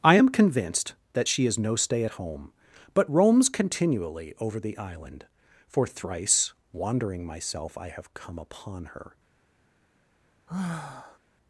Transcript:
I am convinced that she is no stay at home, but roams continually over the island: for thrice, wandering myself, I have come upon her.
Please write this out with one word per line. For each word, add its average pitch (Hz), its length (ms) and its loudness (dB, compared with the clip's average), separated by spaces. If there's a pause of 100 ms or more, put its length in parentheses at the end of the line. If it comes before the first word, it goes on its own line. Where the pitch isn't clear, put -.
I 160 120 10
am 254 140 8
convinced 131 640 2 (180)
that 123 160 0
she 131 180 2
is 110 120 0
no 110 180 0
stay 117 300 0
at 110 160 -4
home, 76 340 -10 (400)
but 190 180 2
roams 220 400 6
continually 90 920 -2
over 110 180 -4
the 107 180 -6
island: 80 500 -12 (420)
for 127 180 2
thrice, - 680 -2 (200)
wandering 95 520 -4
myself, 80 540 -10
I 90 120 -10
have - 220 -16
come - 240 -14
upon 87 500 -14
her. - 280 -18 (2250)